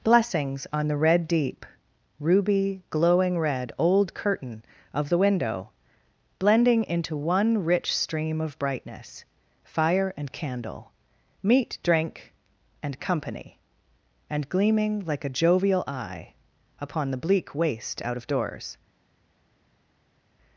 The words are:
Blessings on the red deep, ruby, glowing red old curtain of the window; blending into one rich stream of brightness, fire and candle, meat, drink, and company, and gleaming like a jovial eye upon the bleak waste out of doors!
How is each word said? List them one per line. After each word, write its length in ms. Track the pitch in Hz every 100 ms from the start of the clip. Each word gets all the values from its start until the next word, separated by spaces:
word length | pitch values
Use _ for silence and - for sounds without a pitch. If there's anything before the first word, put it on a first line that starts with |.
Blessings 600 | 220 233 220 160 139 135 -
on 140 | 151 151
the 100 | 147
red 300 | 156 175 160
deep, 360 | 170 139 - - - _ _ _ _
ruby, 640 | 147 190 190 196 196 190 _
glowing 480 | 156 170 180 185 175
red 340 | 156 131 127 -
old 380 | 170 190 190
curtain 480 | - 208 196 123 110 _ - _
of 140 | - 143
the 80 | 175
window; 520 | 202 190 117 98 101 _ _ _ _ _ _ _
blending 440 | 196 226 240 233
into 300 | - 170 160
one 480 | 151 151 185 220 226
rich 320 | 165 170 -
stream 460 | 175 - 156 160 156
of 160 | 160 -
brightness, 680 | 139 135 - 113 - - - _ _ _
fire 520 | _ - 160 185 190 170
and 140 | 143
candle, 640 | - 143 123 113 69 - _ _ _ _ _
meat, 360 | 196 254 - -
drink, 480 | - 165 160 - - _ _ _ _ _
and 200 | 143 131
company, 560 | - 165 135 107 - _ _ _ _ _ _ _ _
and 180 | 151 139
gleaming 560 | 185 208 220 214 214
like 200 | 170 147
a 40 | 139
jovial 540 | 131 165 185 196 185
eye 440 | - 139 101 87 - _ _ _ _ _
upon 320 | 139 160 135
the 60 | 131
bleak 360 | 165 196 -
waste 480 | 143 165 113 - -
out 120 | 120
of 100 | 123
doors! 520 | - 139 101 - - - _ _ _ _ _ _ _ _ _ _ _ _ _ _ _ _ _